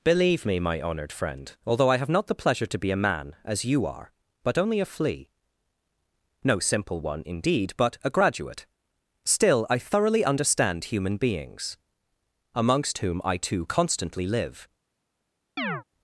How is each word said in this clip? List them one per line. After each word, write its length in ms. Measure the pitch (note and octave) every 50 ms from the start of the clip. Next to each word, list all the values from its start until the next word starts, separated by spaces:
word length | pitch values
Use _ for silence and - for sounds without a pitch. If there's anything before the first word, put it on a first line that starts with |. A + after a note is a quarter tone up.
| _
Believe 440 | D#3+ E3+ F3 F3+ F3+ F3 D#3 -
me, 120 | G#2+ F#2+ F2+
my 220 | F2 E2+ E2 D#2
honoured 300 | C#2 E2+ E2 D#2 D2+ D2
friend, 440 | - - F2+ D#2+ C2+ C2+ C#2 - - _ _
although 240 | - C#3 A#2 C3+ B2+
I 80 | C3
have 120 | B2 C#3 C3+
not 160 | D#3+ F#3+ G#3+
the 160 | - - -
pleasure 240 | - D3 B2+ - A#2
to 140 | - - F#2
be 100 | - F#2+
a 140 | F#2+ G2 G2+
man, 320 | G2+ F2+ D#2 C2+ C#2+ - _ _
as 200 | - G#2+ G2 -
you 200 | A#2+ C#3+ C#3+ G2
are, 260 | C#2+ - - - - _ _ _ _ _ _ _
but 140 | B2+ -
only 220 | E3 F#3 A3 A3+ G#3
a 60 | F#3+
flea 420 | - - - D#3+ C3 E2 C2+ C2 _ _ _ _ _ _ _ _ _ _ _ _ _ _ _ _ _ _ _ _ _ _ _ -
no 140 | C3+ A#2
simple 420 | F#2 - - A#2+ G#2 G2+ - F#2 E2
one, 220 | D2+ D2+ D2 D#2+ -
indeed, 480 | D#2+ F2+ E2 - E3 F3+ A#2+ F#2+ F#2 -
but 220 | - B2 A#2+ - - -
a 60 | C#3+
graduate, 560 | - F#3+ G3+ E3 A#2+ - - - - - - _ _ _ _ _ _ _ _ _ _ _ _
still 440 | - - - A#3 G3 D3 A#2 A2 -
I 80 | B2
thoroughly 480 | B2 - - - G#3 G#3 A3 A3 A#3+ -
understand 600 | C3+ C#3 C#3 C#3+ - - - B2+ G2+ F2 E2+ -
human 320 | - A#2 G2+ F#2+ F#2+ G#2
beings, 600 | G2+ C3+ B2 G2+ E2 C#2 B1 G1+ - - - - _ _ _ _ _ _ _ _ _ _ _ _ _ _ _ _
amongst 420 | A#2+ A#2 A#2+ B2+ C#3+ C#3+ - -
whom 240 | - - F#2 E2+ F2+ -
I 140 | F#2+ F#2
too 300 | F#2 - - A2 F2+ E2
constantly 600 | - - - F3 E3 - - F#2+ E2 - - F2+
live. 440 | F#2 A2 A#2+ F2 C2+ A#1+ - - _ _ _ _ _ _ _ _ _ _ _ _ _ _ _ _ _ _ - B3+ G#3 E3 C3+ - _ _ _